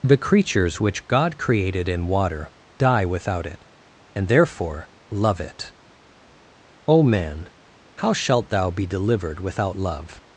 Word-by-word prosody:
The 140 +1 +7
creatures 115 - +2
which 105 -2 -1
God 150 +6 +2
created 95 -6 0
in 85 -1 -2
water 90 -5 -2 0.3
die 125 -7 +4
without 90 0 -4
it, 85 - -13 0.5
and 100 -2 -2
therefore - - +2 0.2
love 105 -3 0
it. - - -10 1.1
O 160 +1 +7
man, 85 - 0 0.5
how - - +1
shalt 120 -3 +1
thou 95 -3 0
be 95 +3 -4
delivered 95 -3 -2
without 95 0 -4
love 85 -4 -7
95 Hz, 135 wpm, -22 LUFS, 90-115 Hz, 1.1 s, The